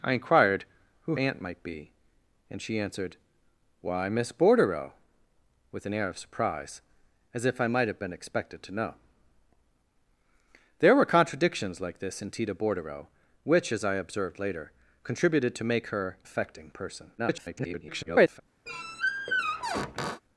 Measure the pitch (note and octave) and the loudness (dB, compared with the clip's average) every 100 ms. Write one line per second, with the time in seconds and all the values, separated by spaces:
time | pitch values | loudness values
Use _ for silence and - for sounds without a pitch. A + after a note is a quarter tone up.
0 | - B2+ - E3 G#2 F#2+ - _ _ _ | -2 -2 4 6 8 4 -4 _ _ _
1 | - C#3+ C3+ - F2+ E2+ F2 D#2+ D2 _ | -6 -2 -2 -4 -10 -10 -12 -12 -14 _
2 | _ _ _ _ _ G2+ - A2 G2+ - | _ _ _ _ _ -12 -6 -4 -4 -6
3 | F#2 - _ _ _ _ _ _ F2+ F2+ | -8 -10 _ _ _ _ _ _ -6 -2
4 | F#2+ A2+ A#2+ - F3 A#3+ A#2+ D#2+ C#2 - | 0 -2 -2 4 6 6 4 0 -6 -14
5 | _ _ _ _ _ _ _ G2 G2 G#2+ | _ _ _ _ _ _ _ -10 -6 -4
6 | G2 E2+ - - A2 D2+ C#2+ - _ _ | -4 -6 -14 -4 -2 -2 -10 -16 _ _
7 | _ _ _ B2 B2+ B2 A#2 B2 A2+ F#2 | _ _ _ -2 -2 0 0 2 0 -2
8 | F#2+ E2+ - A#2 - E2 - G2 G2 - | -8 -10 -6 -6 -6 -14 -8 -6 -6 -8
9 | _ _ _ _ _ _ _ _ _ _ | _ _ _ _ _ _ _ _ _ _
10 | _ _ _ _ _ - _ _ E3 C#4 | _ _ _ _ _ -20 _ _ 8 8
11 | - E3+ E3 C3+ E3+ - G2+ F2 F2+ - | 8 6 6 2 0 0 -6 -4 -8 -6
12 | F#2+ - G2+ - G#2+ F#2 G#2+ F#2 D#2 D2 | -8 -8 -10 -4 -4 0 0 -2 -4 -12
13 | D2+ _ _ _ C3+ E3+ E3+ G#2+ G2+ G2 | -14 _ _ _ 2 2 4 -2 0 -2
14 | F2+ G#2+ F#2 - G2+ E2+ D2 _ _ _ | -4 -4 -6 -4 -6 -6 -12 _ _ _
15 | - A#2+ F3 D#3+ B2 - A2+ A#2 - G#2+ | -8 2 4 4 0 -2 -2 -2 -2 -6
16 | F#2 - - - G2+ - D#2 - F#2 - | -6 -8 -8 -6 -6 -8 -18 -12 -10 -10
17 | F#2 - A#2 - F2 - - - D3+ - | -18 -4 -2 -2 -8 -8 -6 -8 -10 -10
18 | - G3+ F#3 - _ _ - B5 C6+ C6+ | 0 4 4 4 _ _ -14 -12 -12 -2
19 | C6+ C6+ C6+ C6+ C6+ C6+ A5+ F#5 - - | -2 -2 -2 -2 -2 -4 -4 -4 -4 -6
20 | - - _ | -8 -8 _